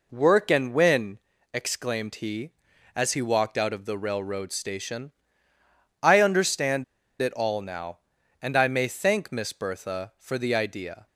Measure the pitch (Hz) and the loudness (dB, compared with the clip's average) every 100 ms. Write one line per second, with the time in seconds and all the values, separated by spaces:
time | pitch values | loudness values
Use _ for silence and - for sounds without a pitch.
0 | _ 120 151 208 - 143 127 127 170 139 | _ 4 6 6 4 2 2 4 4 4
1 | 104 98 _ _ _ 123 - - 123 113 | 0 -12 _ _ _ -8 -6 -6 -4 -4
2 | 107 - 110 107 147 _ _ _ _ - | -6 -8 -6 -6 -8 _ _ _ _ -4
3 | 127 143 117 113 107 - 107 104 98 101 | -2 -2 2 2 2 -2 -2 -4 -6 -6
4 | 104 101 98 98 95 - - 98 - 117 | -4 -4 -4 -6 -6 -8 -6 -8 -8 -10
5 | 139 _ _ _ _ _ _ _ _ _ | -12 _ _ _ _ _ _ _ _ _
6 | 156 202 202 185 185 - 139 135 131 _ | 6 6 6 4 0 -2 -2 -2 -4 _
7 | _ _ 127 117 113 107 95 90 85 87 | _ _ -4 0 -2 -2 -6 -10 -10 -14
8 | _ _ _ _ 127 135 131 131 127 - | _ _ _ _ 0 2 2 2 -2 0
9 | 190 214 - 120 104 - 98 92 - 92 | 0 0 -2 -6 -6 -6 -6 -6 -8 -8
10 | 95 _ - 131 123 113 107 104 87 - | -8 _ -8 -4 0 0 -2 -6 -12 -12
11 | _ | _